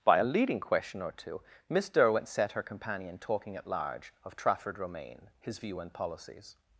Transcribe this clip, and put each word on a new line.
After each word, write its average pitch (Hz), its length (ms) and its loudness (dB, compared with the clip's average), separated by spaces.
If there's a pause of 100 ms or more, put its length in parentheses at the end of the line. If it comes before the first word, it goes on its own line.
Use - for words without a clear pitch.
By 85 140 10
a 95 60 4
leading 143 360 2
question - 420 -2
or 82 100 -4
two, - 300 -10 (280)
Miss 190 180 2
Derwent 120 400 6
set - 260 0
her 107 100 -2
companion 95 560 -8
talking 104 360 -4
at - 120 -10
large 73 460 -4 (100)
of - 120 -12
Trafford 101 440 -2
Romaine, 80 500 -8 (100)
his - 200 -8
view 98 200 -6
and 87 140 -10
policies. 87 640 -8 (240)